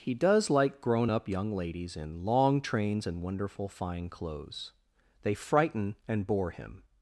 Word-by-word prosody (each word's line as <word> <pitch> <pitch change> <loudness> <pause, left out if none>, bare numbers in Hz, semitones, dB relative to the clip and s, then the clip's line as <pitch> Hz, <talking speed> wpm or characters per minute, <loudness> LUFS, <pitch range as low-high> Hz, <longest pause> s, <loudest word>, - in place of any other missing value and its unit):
He 130 - -2
does 205 - +5
like 140 -1 +4
grown 115 -1 +2
up 110 0 -1
young 100 +2 -2
ladies 85 -1 -6
in 80 +3 -9
long 135 +5 +5
trains 105 -5 -1
and 85 -2 -5
wonderful 100 +2 -5
fine 90 -3 -7
clothes; 80 -4 -9 0.5
they 105 - +1
frighten 110 -3 +1
and 110 -3 -1
bore 95 -4 0
him!" - - -14
105 Hz, 165 wpm, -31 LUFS, 90-120 Hz, 0.5 s, does